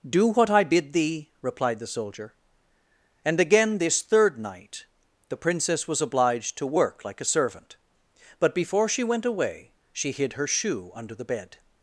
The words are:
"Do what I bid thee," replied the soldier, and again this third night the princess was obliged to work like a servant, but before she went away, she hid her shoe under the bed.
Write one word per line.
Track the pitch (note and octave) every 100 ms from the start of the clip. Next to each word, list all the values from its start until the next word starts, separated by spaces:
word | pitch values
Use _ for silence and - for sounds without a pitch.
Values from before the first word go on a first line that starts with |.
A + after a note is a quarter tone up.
| C3
"Do | E3+ A3+
what | A3 A3
I | G#3
bid | E3+ E3 C#3+
thee," | E3 D#3 D#3+ D3 _
replied | B2+ - B2+ A2
the | A2+
soldier, | - G#2 G2+ G#2+ _ _ _ _ _ _ _ _ _
and | D3+ E3
again | E3 G#3+ A3 G#3
this | E3 -
third | - A3 G#3 B2
night | G#2 F2+ G#2 - - _ _ _ _
the | -
princess | E3 F3 E3+ E3 -
was | D3+
obliged | B2 C3 B2 A#2+ - -
to | C#3
work | D#3+ B2 -
like | G2+ G2
a | -
servant, | D#3+ B2 F#2+ _ - _ _ _ _ - _
but | E3
before | F#3 F3 G3 A3
she | -
went | A#3 A#3
away, | A#3+ G3+ A#2 D#2+ - _ _
she | - D3
hid | C3 C3+
her | C3+ C#3+
shoe | - A3 B2 F2+
under | A#2 A2+
the | A2 A#2+
bed. | A#2 F#2 - _ _